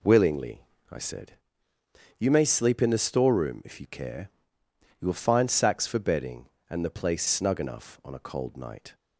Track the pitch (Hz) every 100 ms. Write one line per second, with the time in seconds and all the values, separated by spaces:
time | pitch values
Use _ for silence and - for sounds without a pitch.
0 | 95 110 90 73 62 53 _ _ _ -
1 | - 50 52 - _ _ _ _ _ _
2 | - _ 120 151 151 - 117 120 117 113
3 | - 127 131 110 73 57 - - 67 -
4 | 64 60 101 _ _ _ _ _ _ _
5 | 90 87 - 117 127 - 110 - - 117
6 | 98 78 64 60 62 _ _ 85 85 -
7 | 90 85 - - 98 87 69 58 - -
8 | 64 67 - 69 64 62 60 55 - _
9 | _